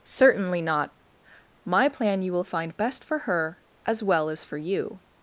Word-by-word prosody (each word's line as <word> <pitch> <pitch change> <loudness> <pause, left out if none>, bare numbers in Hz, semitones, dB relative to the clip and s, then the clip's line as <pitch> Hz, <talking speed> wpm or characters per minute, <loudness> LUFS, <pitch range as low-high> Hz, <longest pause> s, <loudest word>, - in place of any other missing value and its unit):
"Certainly 190 -9 +5
not. 155 -3 0 0.7
My 285 - +4
plan 210 -8 0
you 185 -1 -3
will 180 0 +1
find 165 -2 -5
best 240 +5 -1
for 310 0 -2
her 175 - -2 0.3
as 225 0 0
well 165 -7 +2
as 155 0 -2
for 150 - -8
you. 185 +4 -4
185 Hz, 170 wpm, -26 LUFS, 165-220 Hz, 0.7 s, Certainly